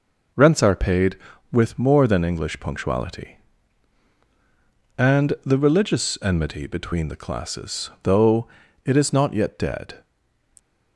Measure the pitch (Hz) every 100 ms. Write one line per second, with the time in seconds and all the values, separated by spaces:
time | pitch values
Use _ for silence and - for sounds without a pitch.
0 | _ _ _ - 147 156 107 90 - 90
1 | 95 - - - _ 120 113 - 123 147
2 | 127 95 85 85 78 - 78 67 - 62
3 | 60 - - _ _ _ _ _ _ _
4 | _ _ _ _ _ _ _ _ _ -
5 | 127 143 143 143 135 135 147 170 208 170
6 | - - 101 85 78 78 69 85 - 85
7 | 78 60 - 60 - - - - - -
8 | - 98 110 113 - _ _ _ - 135
9 | 139 135 143 104 98 - 78 55 - -
10 | _ _ _ _ _ _ _ _ _